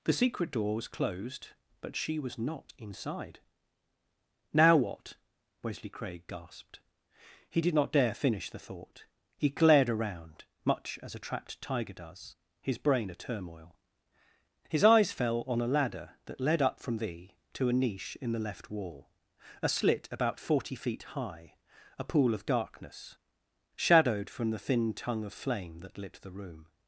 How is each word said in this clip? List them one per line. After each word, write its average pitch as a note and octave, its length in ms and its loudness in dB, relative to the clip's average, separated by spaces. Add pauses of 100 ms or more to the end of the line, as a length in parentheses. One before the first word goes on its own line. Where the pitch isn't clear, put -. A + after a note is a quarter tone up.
The D#3 100 2
secret A#3+ 360 0
door G#2+ 260 0
was A2+ 120 -6
closed A2 600 -6 (300)
but - 160 -10
she D#3+ 240 -4
was C3 180 -6
not C#3 400 -6
inside! A2+ 640 -8 (1120)
"Now E3 240 8
what" G#2 400 0 (480)
Wesley G#2+ 280 -6
Craig F2 360 -8
gasped. - 520 -14 (720)
He E3+ 120 0
did D#3 120 0
not D3 180 2
dare B2 220 4
finish A2 360 0
the - 100 -12
thought. - 460 -14 (320)
He C#3+ 120 0
glared D3 400 8
around, F#2+ 560 -4 (180)
much - 380 0
as C3 140 -10
a A2+ 40 -10
trapped - 400 -8
tiger A#2+ 340 -4
does, F2 420 -14 (260)
his B2 160 -2
brain B2 320 2
a F2+ 60 -6
turmoil. E2 640 -8 (920)
His D#3 140 2
eyes A3 280 8
fell A#2+ 360 0
on A#2+ 140 2
a A#2+ 120 2
ladder G#2+ 380 0 (140)
that - 160 -8
led D3+ 200 2
up - 180 2
from A#2 180 -2
the F2+ 340 -6 (220)
to B2+ 160 2
a A#2+ 40 4
niche B2 480 0
in A#2+ 100 -2
the A2+ 80 0
left G#2+ 320 -6
wall F#2 380 -8 (520)
a - 80 0
slit - 440 2
about A#2 280 -2
forty C#3+ 360 0
feet - 280 -4
high, E2+ 520 -10 (420)
a - 80 -6
pool C3 280 2
of G#2 120 -4
darkness, - 720 -4 (580)
shadowed B2+ 540 4
from A2+ 220 -2
the G#2+ 80 -4
thin A#2 340 0
tongue A2 320 -4
of G2+ 80 -10
flame F2+ 460 -6
that F2+ 180 -12
lit G2 240 -10
the F#2+ 100 -12
room. F2+ 380 -12 (180)